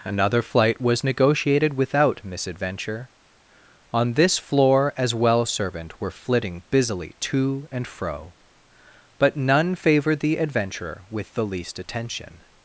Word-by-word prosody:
Another 100 +4 +1
flight 115 +1 +2
was 120 -1 +1
negotiated 140 +2 +3
without 140 +2 +2
misadventure; 95 +5 -7 0.8
on 120 0 +1
this 175 +7 +5
floor 135 0 +3
as 125 -2 0
well 115 0 +3
servant 90 -8 -4
were - - -4
flitting 100 -8 -3
busily 110 -11 0
to 135 +2 -1
and 125 -1 -5
fro, 80 +4 -9 0.8
but 140 +1 +4
none 145 +6 +3
favoured 155 -3 +2
the 155 +2 0
adventurer 95 - -4
with 110 -2 -8
the 115 -2 -1
least 90 -2 -7
attention. 115 +4 -8
120 Hz, 130 wpm, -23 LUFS, 100-140 Hz, 0.8 s, this